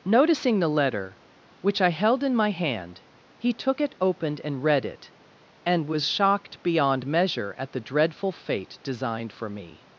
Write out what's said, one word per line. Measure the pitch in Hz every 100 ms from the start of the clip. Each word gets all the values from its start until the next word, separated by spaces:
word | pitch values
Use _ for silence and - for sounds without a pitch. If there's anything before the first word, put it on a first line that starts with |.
Noticing | 185 226 302 320 254 214
the | 165
letter, | 151 139 110 95 - - - - -
which | - -
I | 180
held | 156 214 240
in | 277
my | 240 214
hand, | 170 165 110 87 90 - - - -
he | 247
took | 226 262 269
it, | 294 -
opened | 190 180 156 147 151
and | 139
read | 151 143 110
it, | - - - - - - - 175
and | 175 147
was | 156 -
shocked | - 196 196 - -
beyond | 175 165 139 131 131
measure | 160 185 - 101 95
at | 131
the | 131
dreadful | 113 143 160 - 196
fate | - - 113 92 -
designed | - 120 123 113 113
for | - 110
me. | 101 85 73 -